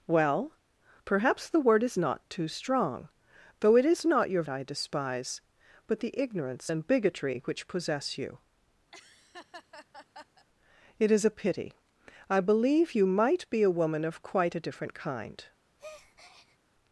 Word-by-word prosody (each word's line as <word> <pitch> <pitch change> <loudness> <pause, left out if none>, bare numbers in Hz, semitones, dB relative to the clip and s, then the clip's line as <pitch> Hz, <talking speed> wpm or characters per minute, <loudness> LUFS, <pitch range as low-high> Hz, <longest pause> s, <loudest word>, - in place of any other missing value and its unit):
'Well, 165 - +2 0.5
perhaps 205 +7 +1
the 335 - +3
word 225 -5 +5
is 250 -5 -2
not 175 -3 -2
too 165 -3 -5
strong; 260 +11 -2 0.5
though 220 +2 +7
it 250 - +6
is 335 +1 +3
not 310 - +3
your 180 -3 +1
I 135 -1 -6
despise, 135 -2 -5 0.5
but 220 - -2
the 235 - -5
ignorance 175 - -5
and 160 -2 -4
bigotry 180 - 0
which 155 - -7
possess 160 -6 -4
you. - - -9 2.6
It 215 -1 +3
is 220 -1 +5
a 220 - +5
pity; - - -4 0.6
I 195 0 +3
believe 255 - +3
you 195 -3 +5
might 225 - +2
be 225 -4 +1
a 195 - +6
woman 160 -2 -1
of 160 +1 -6
quite 180 -3 -1
a 170 - -4
different - - -9
kind.' - - -9
190 Hz, 140 wpm, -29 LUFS, 160-235 Hz, 2.6 s, though